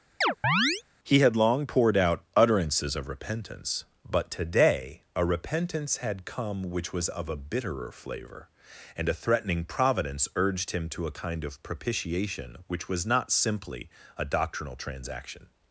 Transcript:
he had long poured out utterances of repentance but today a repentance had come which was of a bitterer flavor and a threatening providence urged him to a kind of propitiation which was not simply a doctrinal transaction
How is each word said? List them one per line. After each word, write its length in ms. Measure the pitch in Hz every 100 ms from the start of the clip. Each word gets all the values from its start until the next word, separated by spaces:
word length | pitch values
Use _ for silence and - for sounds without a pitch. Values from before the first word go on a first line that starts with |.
| _ _ - - - 170 262 381 _ _
he 140 | - 139
had 180 | 135 113
long 300 | 110 131 143
poured 320 | 135 117 101
out 260 | 87 82 _ 104
utterances 580 | 117 104 80 - 78
of 140 | 73 67
repentance 760 | 67 - 117 - 50 - - - _ -
but 220 | 90 -
today 760 | - 82 104 151 76 65 78 _ 90
a 100 | 87
repentance 720 | 85 - 156 175 156 147 -
had 280 | 120 98 -
come 440 | - 107 98 92
which 240 | 90 87
was 140 | 90 85
of 200 | - 82
a 80 | 76
bitterer 560 | 69 123 113 69 58
flavor 580 | - - 60 57 50 - _ - - - -
and 120 | -
a 60 |
threatening 500 | - - 117 104 85
providence 640 | 80 - 127 113 73 69 - 90
urged 340 | 98 92 -
him 180 | 87 82
to 160 | - 80
a 60 |
kind 320 | - 87 82
of 180 | 73 -
propitiation 1000 | - 85 - 117 85 87 104 - 64 58 -
which 200 | 87 -
was 180 | 92 98
not 260 | 127 -
simply 580 | - 113 104 - 60 - - - -
a 80 |
doctrinal 520 | 71 80 80 - 76 62
transaction 760 | - 67 65 62 - - - _ _